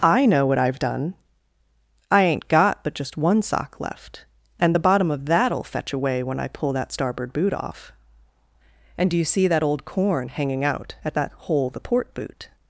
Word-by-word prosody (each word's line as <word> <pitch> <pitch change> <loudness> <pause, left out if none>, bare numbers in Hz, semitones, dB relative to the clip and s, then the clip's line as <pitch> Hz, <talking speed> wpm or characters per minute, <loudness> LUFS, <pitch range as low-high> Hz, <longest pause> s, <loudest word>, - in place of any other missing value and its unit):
"I 245 +12 +6
know 160 - +5
what 135 0 +2
I've 130 +2 +1
done. 155 +8 -3 0.9
I 200 -1 +7
ain't 170 -5 +1
got 160 +1 +4
but 150 - -4
just 140 0 -7
one 175 +8 +3
sock - - -4
left, - - -10 0.3
and 170 0 +4
the 175 - +3
bottom 185 -2 +4
of 140 -1 -5
that'll 225 +11 +2
fetch - - -6
away 135 -2 -1
when 130 +1 -4
I - - -3
pull 145 -3 -4
that 130 -1 -4
starboard 125 -1 -4
boot 190 +6 +1
off; - - -9 1.0
and 180 +1 +2
do 170 - 0
you 165 - +2
see 190 +4 +2
that 160 -3 +2
old 150 -2 0
corn 185 -10 -1
hanging 135 -2 -3
out 145 - -2
at 155 - -5
that 150 -2 -1
hole 145 -6 -1
the - - -11
port 245 +1 -2
boot? - - -11
155 Hz, 200 wpm, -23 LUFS, 135-185 Hz, 1.0 s, I